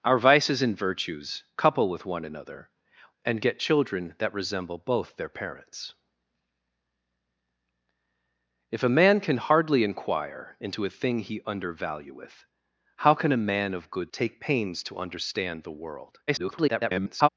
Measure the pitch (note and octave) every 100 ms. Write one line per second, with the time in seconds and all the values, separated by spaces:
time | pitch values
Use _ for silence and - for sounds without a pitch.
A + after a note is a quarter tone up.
0 | A#2 B2+ B2+ D3 - B2+ B2+ G2 F#2+ F2+
1 | - D#2 C#2+ - _ - D#3 C#3+ G#2 E2+
2 | F#2+ F2 D#2 D2+ C2+ C#2 - _ _ _
3 | - _ - A2+ A#2+ - - D3+ C#3 F#2+
4 | F2 - G#2+ G2+ F#2 G2 E2+ F2 - A#2+
5 | F2 - D#2+ - F#2+ C2+ - - - _
6 | _ _ _ _ _ _ _ _ _ _
7 | _ _ _ _ _ _ _ _ _ _
8 | _ _ _ _ _ _ _ A2+ B2+ C3+
9 | F#3 G3+ - B2+ - D#3 D#3 C#3 G#2 F#2+
10 | - E2 D2 - - - G#2+ F#2 F#2+ -
11 | C3 A#2+ G2+ G#2 - G2+ F2+ D#2+ F2 D2+
12 | C#2+ C2 - - _ _ _ _ _ -
13 | D3 D#3 D#3 B2+ G#2 G2+ G2+ F#2 E2+ F#2+
14 | F2 - A#2+ _ - C3+ G2+ F2 - F#2
15 | F#2 F2 - G#2 F2+ E2 E2+ D#2 D#2+ C#2+
16 | - _ - C#3+ F#3+ - D3+ A2 A2+ F#2
17 | G2 - D3